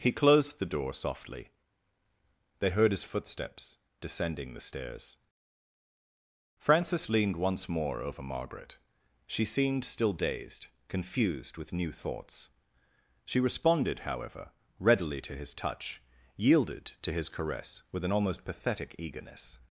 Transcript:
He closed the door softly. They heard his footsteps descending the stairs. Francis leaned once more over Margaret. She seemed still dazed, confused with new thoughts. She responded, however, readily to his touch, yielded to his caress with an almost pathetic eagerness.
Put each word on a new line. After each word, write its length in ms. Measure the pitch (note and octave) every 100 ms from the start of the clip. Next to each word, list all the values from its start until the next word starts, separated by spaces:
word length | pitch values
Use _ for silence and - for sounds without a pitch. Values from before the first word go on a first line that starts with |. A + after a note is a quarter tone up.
He 100 | B2+
closed 460 | - C#3+ D3+ C#3 -
the 140 | F#2
door 220 | D#2 C2+
softly. 560 | - D2 C2+ - B1+ - _ _ _ _ _ _ _ _ _ _ _
They 140 | G2
heard 180 | F#2+ A2
his 140 | G2
footsteps 760 | - G#2 - - C2+ - - - _ _
descending 540 | - - E2+ D2 C2
the 120 | A#1 -
stairs. 500 | C#2 B1 A1+ - - _ _ _ _ _ _ _ _ _ _ _ _ _ _
Francis 500 | - D#3+ F3+ E3+ -
leaned 300 | A2 G#2 E2+
once 320 | F#2 F#2 -
more 320 | E2 D2 A#1
over 220 | C#2 C#2
Margaret. 560 | C2+ B1+ C2+ G1+ - - _ _ _ _ -
She 180 | -
seemed 400 | A2 - C3+ C3+
still 280 | - - A2
dazed, 560 | E2+ E2 B1+ A1+ - - _ _
confused 720 | F#2 F2 C3 G#2 C#2+ A#1+ -
with 120 | D#2
new 200 | F2 E2+
thoughts. 580 | C#2 D#2+ A1+ - - - _ _ _ _ _ _ _
She 140 | - C3
responded, 600 | B2+ - E3 E3 G2 C#2
however, 500 | C#2+ B1+ A#1 - G1+ _ _ _
readily 420 | G2 A2+ E2 C#2+
to 120 | -
his 200 | C#2 C#2+
touch, 480 | - D2+ - - - _ - -
yielded 580 | - A2+ D#3+ F2+ A#1 - -
to 100 | -
his 160 | E2 D#2
caress 540 | - D#2 A#1+ - - -
with 120 | F#2
an 80 | F2+
almost 320 | G#2 G2+ F2
pathetic 520 | - - - G#2+ D#2+ -
eagerness. 640 | E2 - - - - - -